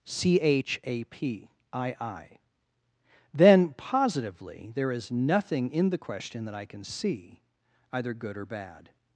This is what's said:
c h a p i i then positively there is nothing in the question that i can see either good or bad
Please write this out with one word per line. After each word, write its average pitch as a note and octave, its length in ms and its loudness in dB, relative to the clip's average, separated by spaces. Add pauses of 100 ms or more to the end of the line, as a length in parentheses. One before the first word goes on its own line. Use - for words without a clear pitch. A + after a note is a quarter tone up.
c - 360 2
h C#3+ 440 0
a A#2+ 200 -4
p A2 460 -8 (220)
i B2+ 300 -6
i G2+ 360 -12 (960)
then F3+ 440 8
positively G#2 960 -4
there C3+ 160 -2
is A#2+ 200 -6
nothing C3 600 0
in F3 180 2
the F3+ 80 -2
question A2 460 -10
that G#2+ 120 -10
i G#2 100 -10
can G2+ 180 -16
see G#2+ 580 -8 (520)
either B2 220 -6
good A2 200 -10
or G2+ 100 -10
bad F#2 440 -14 (260)